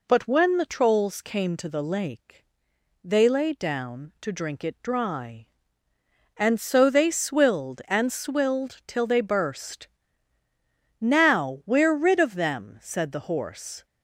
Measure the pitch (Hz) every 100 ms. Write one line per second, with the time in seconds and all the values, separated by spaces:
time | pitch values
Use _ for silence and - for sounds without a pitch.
0 | _ 247 - 277 359 359 330 - 240 220
1 | 202 - - 208 185 170 175 151 151 196
2 | 175 117 _ _ _ _ _ _ _ _
3 | 180 214 233 269 311 294 175 139 127 123
4 | 151 _ - 185 160 143 160 - - 247
5 | 220 147 120 113 110 _ _ _ _ _
6 | _ _ _ - 214 226 - 262 269 277
7 | 330 - - 285 277 175 131 127 - 202
8 | 247 - - 277 269 262 262 - - 240
9 | 233 240 202 202 156 127 - - - _
10 | _ _ _ _ _ _ _ _ _ _
11 | 226 294 320 214 139 135 190 269 320 302
12 | 339 370 294 180 165 131 104 110 - 185
13 | 156 143 - 160 95 - - - _ _